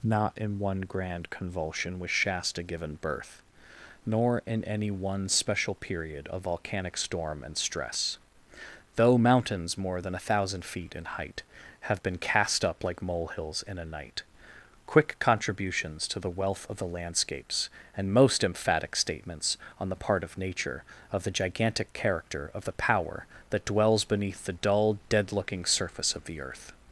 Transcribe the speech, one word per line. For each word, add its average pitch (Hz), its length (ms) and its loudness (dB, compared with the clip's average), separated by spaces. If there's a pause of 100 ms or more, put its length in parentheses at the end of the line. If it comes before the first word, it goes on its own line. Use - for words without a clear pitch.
Not 107 320 2
in 104 220 -4
one 98 240 0
grand 90 480 -4
convulsion 87 680 -4
was 90 100 -6
Shasta 90 540 -2
given 82 380 -6
birth, - 400 -6 (640)
nor 117 440 2
in 113 160 -2
any 107 260 -2
one 95 400 -2
special - 460 0
period 78 560 -6
of 92 140 -6
volcanic 90 520 -4
storm 78 460 -4
and 76 120 -10
stress, - 640 -4 (760)
though 120 240 8
mountains 113 580 4
more 92 240 -2
than 90 140 -4
a - 100 -8
thousand 98 400 0
feet 85 320 -8
in 82 80 -8
height - 380 -8 (400)
have 101 200 -2
been 92 160 -2
cast - 460 2
up 90 220 0
like 90 180 -2
molehills 85 640 -4
in 92 140 -8
a 85 40 -8
night, 78 380 -10 (640)
quick - 320 6
contributions 92 920 0
to - 120 -4
the 92 100 -2
wealth 95 400 -2
of 95 80 -6
the 95 100 -4
landscapes, 85 800 -4 (280)
and 98 160 0
most 120 320 8
emphatic 87 500 0
statements, - 640 -2 (220)
on 92 80 -2
the 92 80 -2
part 98 260 2
of - 160 -10
Nature, 92 460 -4 (260)
of 98 140 -2
the 101 80 -2
gigantic 107 600 0
character 80 640 -2
of 107 80 -6
the - 100 -4
power - 540 0 (240)
that - 160 0
dwells 107 380 6
beneath 101 400 0
the 98 80 -2
dull, 104 460 4 (100)
dead 104 240 4
looking 95 320 -2
surface - 500 0
of - 120 -8
the 80 140 -8
earth. - 320 -12 (200)